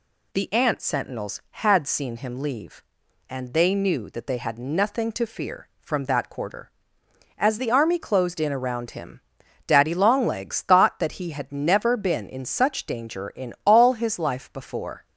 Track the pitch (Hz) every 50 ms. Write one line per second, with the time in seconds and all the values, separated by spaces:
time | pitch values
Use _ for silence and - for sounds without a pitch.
0 | _ _ _ _ _ _ _ 190 202 - - 233 262 240 - - - - - 143
1 | 127 - 131 113 104 104 - - _ _ _ - - 214 202 175 143 - - -
2 | 143 127 117 117 135 123 123 127 143 147 131 110 87 87 - - _ _ _ _
3 | _ _ _ _ _ - 127 127 127 123 123 160 170 185 196 202 196 196 165 127
4 | 104 82 - 117 - - 127 120 - 117 110 113 123 135 151 180 202 208 - -
5 | 226 226 220 - 240 - - - 151 98 67 - - _ _ _ _ - 156 143
6 | 135 123 131 123 - _ - - 107 104 - - - _ _ _ _ _ _ _
7 | _ _ _ _ _ _ _ - 190 220 214 214 247 220 226 269 311 330 349 339
8 | - - 214 190 180 180 175 - 156 147 143 131 127 127 123 123 120 120 - 127
9 | 85 - - 123 _ _ _ _ _ _ _ _ _ - 156 143 143 156 165 180
10 | 196 220 262 277 240 160 110 98 98 82 - - - - 185 185 196 196 - _
11 | 175 151 - - 180 175 143 151 - _ 143 143 143 160 185 208 208 233 247 220
12 | 180 185 160 120 104 - - 131 131 - - - 247 294 - - - - 135 117
13 | 117 113 - 95 98 - - - 131 120 - _ _ 202 214 226 240 254 254 220
14 | 233 220 - - 165 143 127 131 - - _ 135 - - - 113 87 85 62 -
15 | _ _ _